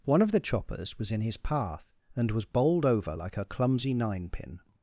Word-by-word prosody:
One 145 +9 +6
of 215 - +2
the 215 - +5
choppers 100 - -3
was 110 -1 -1
in 110 -1 -1
his 110 -2 -1
path, 140 - -4 0.2
and 115 -2 0
was 110 0 -1
bowled 145 - +3
over 105 - +1
like 90 +6 -9
a 100 - -3
clumsy 130 +1 +1
ninepin. 100 -8 -5
115 Hz, 200 wpm, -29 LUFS, 100-130 Hz, 0.2 s, One